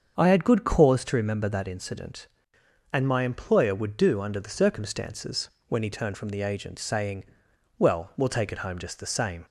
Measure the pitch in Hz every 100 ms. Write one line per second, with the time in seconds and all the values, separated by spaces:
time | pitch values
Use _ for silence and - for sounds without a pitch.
0 | _ - 175 190 - 240 - - 143 131
1 | - 127 107 107 104 98 95 90 - -
2 | - - - _ _ _ _ _ _ 143
3 | 135 127 127 123 - 214 113 98 107 107
4 | 190 104 101 101 98 - 202 147 104 -
5 | 98 - - - - _ _ 117 107 -
6 | 110 95 107 101 101 101 - - - 110
7 | 104 98 - _ _ _ _ _ 170 85
8 | 85 - 131 123 101 - 95 87 87 -
9 | - - 110 85 82